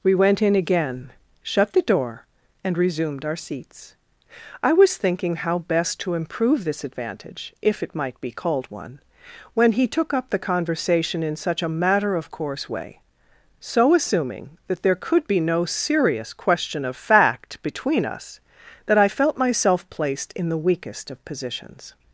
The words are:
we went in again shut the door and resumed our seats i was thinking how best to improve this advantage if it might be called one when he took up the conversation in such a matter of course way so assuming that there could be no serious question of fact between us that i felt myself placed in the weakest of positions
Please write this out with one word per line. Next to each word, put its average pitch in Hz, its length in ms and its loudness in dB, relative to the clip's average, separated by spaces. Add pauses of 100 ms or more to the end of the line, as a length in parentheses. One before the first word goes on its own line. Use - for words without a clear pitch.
we 190 120 4
went 196 260 4
in 202 140 4
again 156 580 -2 (300)
shut - 300 0
the 370 100 4
door 127 420 0 (380)
and 180 140 -2
resumed 160 460 -2
our 156 120 -4
seats - 600 -12 (680)
i 285 100 4
was 370 240 6
thinking 175 380 0
how 170 240 -2
best 170 420 -2
to 180 140 -2
improve 226 480 0
this 156 200 -4
advantage - 800 -10
if - 220 0
it - 120 -10
might 139 240 -6
be 123 120 -6
called 143 380 -4
one 104 300 -12 (540)
when 233 200 4
he 240 140 2
took 320 260 -2
up 254 160 -4
the 196 80 -2
conversation 170 840 -2
in 156 140 -2
such - 260 -4
a 170 60 -4
matter 190 480 0
of 160 140 -6
course 143 400 -8
way 101 300 -8 (600)
so 254 340 4
assuming 143 640 -2 (100)
that 180 140 -4
there 185 140 4
could 320 320 0
be 196 120 2
no 165 260 0
serious 170 680 0
question 165 540 -2
of 127 100 -4
fact - 680 2
between 254 440 -2
us - 340 -12 (460)
that 208 120 4
i 202 120 6
felt 294 260 0
myself 226 540 2
placed 143 420 -4
in 170 160 -4
the 160 160 -2
weakest 170 460 -2
of 135 160 -12
positions - 680 -10 (200)